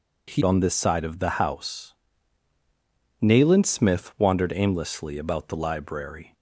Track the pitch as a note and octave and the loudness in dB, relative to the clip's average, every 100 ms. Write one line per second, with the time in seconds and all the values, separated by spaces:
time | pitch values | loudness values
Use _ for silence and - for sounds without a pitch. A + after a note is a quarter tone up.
0 | _ _ - - F#2 F#2 F2+ - G2 E2+ | _ _ -6 0 2 4 2 0 0 -2
1 | D#2+ F2 F2+ - D#2 C2+ - - - _ | -4 -4 -4 0 -2 -2 -12 -14 -18 _
2 | _ _ _ _ _ _ _ _ _ _ | _ _ _ _ _ _ _ _ _ _
3 | _ _ G#2+ A#2 D3 F#3+ G3 - G#2 F2 | _ _ 4 6 6 4 2 2 2 2
4 | - - G2+ F#2 F2+ E2 G2+ F2+ D#2 - | -4 0 2 2 -2 0 0 -2 -6 -10
5 | D#2 D2 D#2+ D#2+ - D#2+ D#2+ D#2+ D2 D2+ | -10 -8 -6 -6 -6 -6 -6 -6 -8 -10
6 | C#2+ D2+ - _ | -10 -14 -20 _